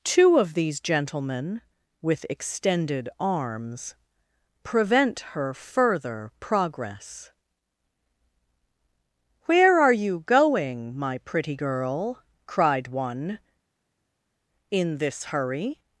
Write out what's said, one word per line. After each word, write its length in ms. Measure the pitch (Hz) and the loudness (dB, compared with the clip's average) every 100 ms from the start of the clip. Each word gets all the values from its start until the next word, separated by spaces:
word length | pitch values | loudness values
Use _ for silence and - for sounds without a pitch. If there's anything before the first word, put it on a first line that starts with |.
Two 360 | - - 359 330 | 2 6 8 6
of 160 | 180 | 2
these 240 | 156 160 143 | -2 -2 -4
gentlemen, 800 | - 156 143 151 135 127 151 220 _ _ _ _ | -2 0 0 -4 -4 -6 -6 -10 _ _ _ _
with 240 | 160 156 - | -2 -2 -4
extended 800 | - - - 196 175 156 139 120 - | -8 -8 -4 -2 0 -2 -4 -6 -6
arms, 760 | 185 175 123 113 117 120 - - _ _ _ _ _ _ | -4 -2 -4 -8 -10 -12 -14 -18 _ _ _ _ _ _
prevent 560 | - 233 202 247 269 - - | -2 -2 4 4 2 -2 -10
her 180 | 156 135 | -6 -6
further 760 | 135 - - 247 175 127 110 107 _ | -8 -6 0 0 0 -4 -8 -12 _
progress." 920 | - 208 175 135 107 101 - - - _ _ _ _ _ _ _ _ _ _ _ _ _ _ _ _ _ _ _ _ _ - | -2 0 0 -4 -10 -10 -16 -20 -20 _ _ _ _ _ _ _ _ _ _ _ _ _ _ _ _ _ _ _ _ _ 2
Where 340 | 339 370 349 | 6 6 8
are 120 | 277 | 6
you 280 | 233 208 175 | 4 0 -2
going, 760 | 160 247 302 240 139 123 117 131 | 4 6 6 4 -2 -4 -8 -6
my 220 | 139 127 | -4 -6
pretty 380 | - 170 156 | -4 -4 -2
girl," 680 | 139 143 131 131 143 220 254 _ _ | -4 -2 -2 -2 -4 -6 -8 _ _
cried 440 | - - 160 131 127 | -6 2 2 2 -4
one, 500 | 131 127 123 160 214 _ _ _ _ _ _ _ _ _ _ _ _ _ | -6 -6 -6 -8 -10 _ _ _ _ _ _ _ _ _ _ _ _ _
"in 260 | 196 170 147 | -2 -2 -2
this 280 | 143 - | -4 -4
hurry? 580 | - 151 127 135 226 302 _ _ | -6 -4 -4 -4 -6 -8 _ _